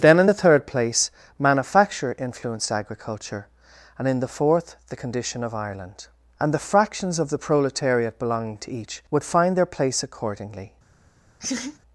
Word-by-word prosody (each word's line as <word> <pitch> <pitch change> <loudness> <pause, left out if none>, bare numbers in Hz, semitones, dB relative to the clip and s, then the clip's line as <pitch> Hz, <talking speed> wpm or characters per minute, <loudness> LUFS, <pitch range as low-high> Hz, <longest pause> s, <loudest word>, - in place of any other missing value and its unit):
Then, 160 0 +10
in 185 - +7
the 205 +2 +7
third 170 -9 +6
place, 115 -3 +2 0.3
manufacture 140 +1 +3
influenced 120 -3 -5
agriculture, 105 -1 -7 0.5
and 130 - -3
in 130 -1 +1
the 130 - -3
fourth, 160 +5 +1
the - - -7
condition 120 -1 -6
of 115 -1 -6
Ireland; 100 - -9 0.3
and 150 - 0
the 155 - +1
fractions 200 -3 +1
of 160 -3 -1
the 145 - -2
proletariat 130 -6 +1
belonging 115 -3 -4
to - - -12
each, 115 -5 -10
would 145 -2 +2
find 180 +3 +2
their 180 -1 +4
place 135 -7 -1
accordingly. 105 -6 -9
130 Hz, 150 wpm, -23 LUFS, 115-155 Hz, 0.5 s, Then